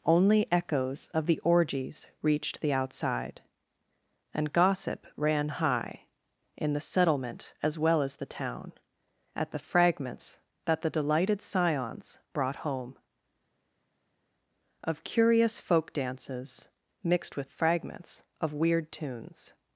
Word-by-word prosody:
Only 195 +5 +5
echoes 150 -6 0
of 160 -2 +1
the 165 -2 +3
orgies 160 -5 +1
reached 150 -1 0
the 150 -3 +1
outside, 130 - -2 0.9
and 150 0 -2
gossip 185 +2 +2
ran 150 0 +1
high 145 -5 -1 0.5
in 150 -1 0
the 145 - -1
Settlement 145 -8 0
as 155 +1 0
well 160 0 +4
as 135 0 -3
the - - -7
Town - - -7 0.6
at - - -3
the - - -4
fragments 170 -8 +1 0.3
that 160 -1 +1
the 160 - +1
delighted 160 +8 +1
scions 165 - -2
brought 130 +2 -1
home, 130 -3 -5 1.9
of 160 0 -3
curious 230 0 +4
folk 165 -3 +1
dances 130 -1 -6 0.4
mixed 175 0 +1
with 135 -1 -5
fragments 170 +2 -2 0.2
of 160 -2 -2
weird 165 +1 +1
tunes. 125 -7 -8
155 Hz, 120 wpm, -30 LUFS, 135-170 Hz, 1.9 s, Only